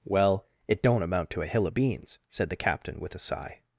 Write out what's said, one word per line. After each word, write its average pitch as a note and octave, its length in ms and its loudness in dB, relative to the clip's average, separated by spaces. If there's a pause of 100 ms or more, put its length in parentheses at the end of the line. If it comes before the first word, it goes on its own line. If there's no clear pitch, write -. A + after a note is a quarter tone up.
'Well, G2 400 4 (220)
it G#2+ 140 2
don't A#2+ 220 4
amount F2 280 0
to F2+ 100 -2
a D#2 60 -2
hill G#2 200 2
of E2 80 -2
beans,' C3 460 -2 (100)
said E2+ 200 -2
the - 60 -4
captain - 440 -4
with D#2+ 160 -10
a - 40 -10
sigh. - 400 -6 (180)